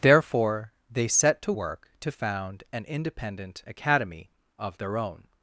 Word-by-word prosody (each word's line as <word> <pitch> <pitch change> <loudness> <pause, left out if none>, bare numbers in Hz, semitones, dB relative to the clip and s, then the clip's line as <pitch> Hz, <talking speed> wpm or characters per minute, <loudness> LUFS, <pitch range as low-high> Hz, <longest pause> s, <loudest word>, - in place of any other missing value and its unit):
Therefore 115 -7 +6 0.2
they 120 -1 0
set 150 +6 +6
to 210 - 0
work 205 - -4
to 150 - -3
found 100 -7 -5
an 120 -3 -6
independent 110 - -7
'academy' 115 - 0 0.3
of - - -7
their 100 +3 -3
own. 110 -3 -6
115 Hz, 145 wpm, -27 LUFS, 100-145 Hz, 0.3 s, Therefore